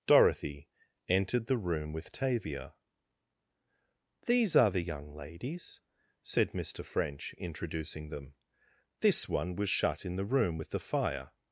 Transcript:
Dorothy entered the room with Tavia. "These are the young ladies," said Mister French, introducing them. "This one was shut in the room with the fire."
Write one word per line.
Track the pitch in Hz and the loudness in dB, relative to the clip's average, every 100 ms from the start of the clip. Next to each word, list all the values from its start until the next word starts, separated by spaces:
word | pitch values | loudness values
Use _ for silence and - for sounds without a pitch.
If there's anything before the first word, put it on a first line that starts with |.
| - | 6
Dorothy | 143 98 76 73 73 - _ _ _ - | 8 8 4 -6 -8 -14 _ _ _ 2
entered | 95 95 120 113 | 2 2 -2 0
the | 123 | -2
room | 90 80 76 | 0 -2 -2
with | 78 - | -6 -8
Tavia. | - 135 120 80 67 65 _ _ _ _ _ _ _ _ _ _ _ _ _ _ _ | -4 -2 -2 -4 -6 -8 _ _ _ _ _ _ _ _ _ _ _ _ _ _ _
"These | - 247 214 | 0 2 4
are | 151 107 | 4 4
the | 92 | 2
young | 85 73 73 | -2 -4 -6
ladies," | 73 73 85 135 175 - - _ _ _ _ | -10 -10 -8 -6 -6 -10 -16 _ _ _ _
said | - - 107 | -2 2 2
Mister | 92 82 - | 0 -4 -6
French, | 76 95 80 71 - - | -2 0 0 -2 -10 -6
introducing | 90 78 85 80 78 78 76 | -8 -4 -4 -4 -4 -6 -6
them. | 73 67 _ _ _ _ _ _ _ | -8 -8 _ _ _ _ _ _ _
"This | 214 - - | 2 2 0
one | 78 85 87 | 0 0 -2
was | 101 | -2
shut | - 87 76 92 | 0 0 0 -4
in | 92 | -4
the | 101 | 0
room | 131 95 80 | 2 2 0
with | 82 | -4
the | 98 - | -6 -2
fire." | 147 98 69 67 _ _ | -2 -2 -4 -10 _ _